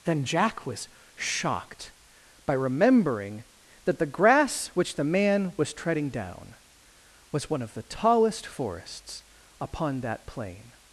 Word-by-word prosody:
Then 160 -4 0
Jack 170 - 0
was - - -8 0.3
shocked - - -3 0.5
by 150 - 0
remembering 130 - +3 0.4
that 180 - 0
the 165 - +2
grass 225 - +4
which 180 -1 -1
the 150 - -2
man 195 +3 +2
was 150 -1 -1
treading 150 -3 -2
down - - -10 0.8
was 150 0 -4
one 150 -5 -2
of 110 -3 -12
the 110 - -10
tallest 225 - +2
forests - - -9 0.4
upon 145 -7 -4
that 115 -3 -7
plain. 110 +3 -13
155 Hz, 130 wpm, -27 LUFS, 130-200 Hz, 0.8 s, grass